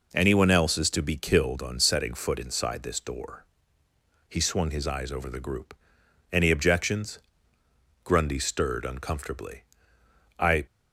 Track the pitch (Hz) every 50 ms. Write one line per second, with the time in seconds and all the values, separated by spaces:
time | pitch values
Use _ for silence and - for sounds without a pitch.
0 | _ _ - - 92 101 104 101 98 92 92 87 80 78 - - - - - 85
1 | 76 78 80 71 - - - 82 64 64 67 67 65 62 62 64 - - 90 80
2 | - 57 58 - - - 69 - 62 62 - - - 60 62 64 62 60 60 -
3 | _ 64 64 62 - - - - _ _ _ _ _ _ _ _ _ _ _ _
4 | _ _ _ _ _ _ - 85 - - - 104 85 78 71 73 71 73 69 67
5 | 65 65 69 65 65 65 60 64 64 69 67 62 - _ - _ _ _ _ _
6 | _ _ _ _ _ _ - 90 85 85 82 78 - 87 85 85 - - 104 107
7 | 104 - - - _ _ _ _ _ _ _ _ _ _ _ _ _ _ _ _
8 | _ - 90 82 78 73 71 67 - - - - 80 65 60 58 58 64 65 65
9 | - - 82 73 - - 62 55 50 50 - - _ _ _ _ _ _ _ _
10 | _ _ _ _ _ _ _ - 87 85 82 76 69 _ _ _ _ _